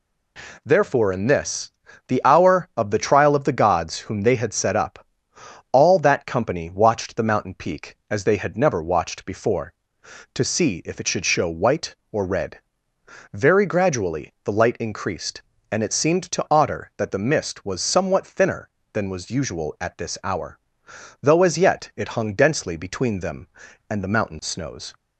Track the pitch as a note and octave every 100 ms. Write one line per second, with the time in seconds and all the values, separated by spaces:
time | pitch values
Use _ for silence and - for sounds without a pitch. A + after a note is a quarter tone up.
0 | _ _ _ - - - A2+ E3+ G3+ B2+
1 | G2+ F#2 G#2+ B2 - - - _ _ -
2 | - - B2+ D3+ F#3 F#3 - - G#2 G#2+
3 | - C#3+ D3 C#3+ C#3 B2+ A2+ E2+ E2 -
4 | - G#2+ G#2+ B2 A#2 - G#2+ G2+ E2 -
5 | _ _ _ - - - _ B2+ E3 F#3
6 | C#3+ C#3 - B2+ A2+ F2+ E2 F#2+ A2+ A2+
7 | - - A2 G#2+ F#2 F#2+ G#2 D2+ - _
8 | _ G#2+ G#2+ G#2 G#2 G2+ D3 F2+ D#2+ F2
9 | E2 - - F#2 A#2+ F2 C#2+ _ _ _
10 | - - - - A#2+ - D#3+ E2 - -
11 | G#2+ G#2+ - - F2+ E2 A2 D#3+ - _
12 | _ G#2+ F#2 F#2 C#2+ - _ _ _ _
13 | _ - - G2+ C3 F#3+ F#3+ E3 F#3 B2+
14 | F2+ D#2 - _ - G#2 A#2+ - A2+ G2+
15 | A2+ E2 - - _ _ _ G#2+ G#2 -
16 | D#3 F3+ E3+ - - D3+ B2+ F#2 - -
17 | G2+ G2 A2 D3+ - - G2+ F2+ - F#3
18 | F#3 F#3+ - - F#3 F#2+ - _ _ G#2+
19 | G2 F#2 E2+ A#2+ C3 F2 D2+ - F2 -
20 | E2 - G2 F2+ C#2+ - _ _ _ -
21 | - _ B2 E3 F#3 E3 F3+ - - -
22 | G2+ - G#2+ G2+ C#3+ - F#2 E2 F#2 -
23 | B2+ G2 F2 C#2 - _ - _ _ G#2+
24 | F#2+ A2 - D#2 - - D2+ A#1+ - _
25 | _